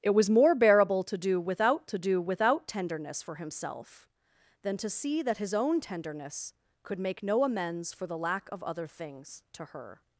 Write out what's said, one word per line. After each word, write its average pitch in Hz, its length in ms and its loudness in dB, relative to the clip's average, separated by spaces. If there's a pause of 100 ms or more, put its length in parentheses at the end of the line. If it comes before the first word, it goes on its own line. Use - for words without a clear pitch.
It 208 80 2
was 202 180 6
more 269 260 8
bearable 202 480 6
to 196 140 -6
do 185 220 2
without 214 480 0
to - 140 -6
do 185 220 0
without 214 480 0
tenderness 160 540 -6
for 160 140 -10
himself 151 720 -12 (560)
than 202 140 -4
to 208 120 -6
see 294 320 -4
that 247 160 -2
his 202 160 -4
own 285 280 2
tenderness 151 720 -10 (300)
could 190 160 -8
make 185 220 -4
no 208 220 2
amends 175 500 -4
for 185 140 -8
the 165 100 -6
lack 170 340 -4
of 175 120 -10
other 165 240 -6
things 147 560 -16 (100)
to 165 120 -12
her. 120 360 -16 (180)